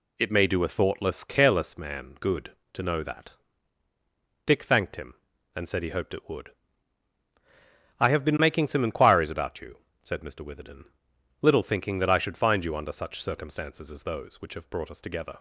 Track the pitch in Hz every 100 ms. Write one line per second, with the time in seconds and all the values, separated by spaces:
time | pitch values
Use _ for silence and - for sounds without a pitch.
0 | _ _ 110 104 98 95 87 - 98 -
1 | 95 - - - 139 90 78 - 76 71
2 | 65 67 98 82 - _ _ - 90 82
3 | 73 - - _ _ _ _ _ _ _
4 | _ _ _ _ - 147 - 120 92 -
5 | 64 - _ _ _ - 87 90 82 87
6 | 82 - - 76 - _ _ _ _ _
7 | _ _ _ _ _ _ _ _ _ _
8 | 123 147 139 151 160 165 151 143 117 -
9 | 123 92 78 76 71 - 62 58 _ _
10 | - 82 76 - 73 71 71 69 - _
11 | _ _ _ _ 147 139 - 101 104 95
12 | 92 92 - - 113 104 82 76 73 -
13 | 85 - - 82 78 - 76 - 76 73
14 | - 78 64 - - - - 90 76 82
15 | - 82 76 -